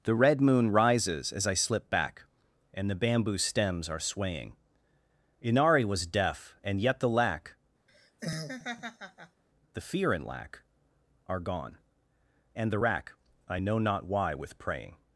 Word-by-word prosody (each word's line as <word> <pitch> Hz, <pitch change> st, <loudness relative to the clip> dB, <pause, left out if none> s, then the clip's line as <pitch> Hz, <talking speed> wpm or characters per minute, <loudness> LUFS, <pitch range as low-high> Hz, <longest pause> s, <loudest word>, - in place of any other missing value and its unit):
The 110 Hz, -, +2 dB
red 135 Hz, +5 st, +6 dB
moon 130 Hz, -5 st, +5 dB
rises 110 Hz, -4 st, +3 dB
as 100 Hz, +1 st, -1 dB
I 100 Hz, -, +1 dB
slip 95 Hz, -, +1 dB
back, -, -, -1 dB, 0.5 s
And 95 Hz, +1 st, -4 dB
the 100 Hz, -3 st, -4 dB
bamboo 115 Hz, -4 st, +1 dB
stems 90 Hz, -5 st, 0 dB
are 80 Hz, +1 st, -5 dB
swaying. 90 Hz, -1 st, -4 dB, 0.9 s
Inari 140 Hz, +5 st, +5 dB
was 100 Hz, -5 st, -2 dB
deaf 85 Hz, -, -2 dB
and 100 Hz, 0 st, -2 dB
yet 130 Hz, +5 st, +1 dB
the 125 Hz, -, +3 dB
lack, 115 Hz, -9 st, 0 dB, 2.2 s
The -, -, -9 dB
fear -, -, -1 dB
and -, -, -3 dB
lack, -, -, -12 dB, 0.6 s
are 95 Hz, -1 st, -4 dB
gone, 90 Hz, -3 st, -7 dB, 0.8 s
and 110 Hz, -1 st, -2 dB
the 105 Hz, -, -1 dB
rack, 100 Hz, -, 0 dB, 0.4 s
I 90 Hz, +1 st, -4 dB
know 105 Hz, +4 st, 0 dB
not 105 Hz, -4 st, 0 dB
why 100 Hz, +1 st, 0 dB
with -, -, -12 dB
praying. -, -, -7 dB
105 Hz, 145 wpm, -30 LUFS, 95-120 Hz, 2.2 s, red